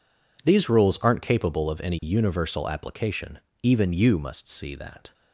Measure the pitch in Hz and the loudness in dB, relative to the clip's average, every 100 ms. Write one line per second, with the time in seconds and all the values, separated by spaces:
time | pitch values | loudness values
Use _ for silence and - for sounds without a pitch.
0 | _ _ _ _ 151 202 - 113 98 - | _ _ _ _ 2 2 4 4 4 4
1 | 117 120 - 120 90 76 78 78 90 82 | 2 0 0 0 0 -2 -4 -4 -4 -4
2 | 76 107 107 85 80 85 71 76 - - | -2 0 0 0 -4 -4 -6 -6 -10 -6
3 | 110 - 71 73 _ _ 123 123 92 87 | -6 -6 -10 -16 _ _ 2 2 2 4
4 | 120 90 67 - - - 73 69 50 - | 2 2 -2 -10 -8 -10 -8 -12 -14 -16
5 | - _ _ | -20 _ _